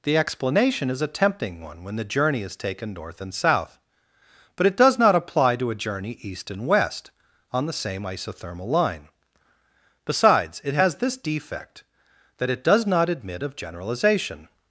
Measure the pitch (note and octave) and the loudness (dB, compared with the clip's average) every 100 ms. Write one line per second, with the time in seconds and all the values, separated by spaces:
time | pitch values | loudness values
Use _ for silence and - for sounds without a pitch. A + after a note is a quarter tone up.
0 | D3 D#3 D#3 - C3 D#3+ C4 - C3 B2+ | 0 0 0 -2 0 2 2 0 -4 -2
1 | D3+ - G3+ G3 G#2 E2+ D#2+ D#2 F#2 G#2+ | -4 0 0 0 -8 -6 -14 -12 -8 -6
2 | G2+ C#3 D3+ C3 F#2+ - G2+ F#2+ A2 F2+ | -2 0 2 0 -6 -6 -6 -6 -8 -8
3 | D#2+ - F#2+ - E3 B2 D#2 _ _ _ | -12 -10 -10 0 2 2 0 _ _ _
4 | _ _ _ _ _ - F#3 F#3+ C4 G#3+ | _ _ _ _ _ 2 2 6 6 8
5 | A3+ F3 - D#3+ B2+ A#2+ B2 G#2+ A2 G2 | 4 4 2 2 4 2 -2 -2 -4 -4
6 | G2+ A#2 G2+ F#2 - G2 B2 G3 F2+ - | -6 -8 -10 -10 -10 -8 0 2 2 -6
7 | - _ _ _ _ B2+ D3+ - G#2+ F#2+ | -18 _ _ _ _ -4 -2 -4 -6 -6
8 | G2+ F#2 - - F2 F2 G2 D#3+ C#3+ D#2+ | -6 -8 -10 -10 -10 -10 -2 0 0 -4
9 | D2 _ _ _ _ _ _ _ _ _ | -14 _ _ _ _ _ _ _ _ _
10 | - D3 A3 C3+ E2 - C#3 C#3+ F#3 - | -6 4 6 6 0 -6 -4 2 2 2
11 | B3+ - D#3 D3+ - D#2+ - - _ _ | -4 -4 -6 -6 -6 -12 -12 -20 _ _
12 | _ _ _ _ B2+ B2 D#3 G#3+ G#3 F3+ | _ _ _ _ -4 0 4 4 4 2
13 | E3+ D#3+ G2 F2+ C#3 - E2+ E2+ G2 A#2+ | 0 -2 -6 -8 -8 -8 -12 -8 -6 0
14 | G#3 G#3+ - D2+ D#2 _ _ | 2 2 -2 -10 -16 _ _